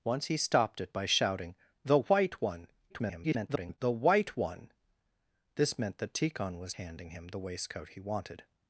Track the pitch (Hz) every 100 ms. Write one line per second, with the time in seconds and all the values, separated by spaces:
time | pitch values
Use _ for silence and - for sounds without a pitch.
0 | 113 131 - 160 - 135 110 - 92 -
1 | 98 - 107 95 87 - _ _ 131 143
2 | - 196 185 - 110 87 87 _ _ -
3 | 107 85 87 113 104 - 85 - 123 113
4 | 143 202 208 - 87 90 - _ _ _
5 | _ _ _ _ _ - 147 - 107 -
6 | 107 - 160 - 95 87 92 - 87 82
7 | 87 85 85 98 92 90 - 90 76 -
8 | 98 104 - 82 - _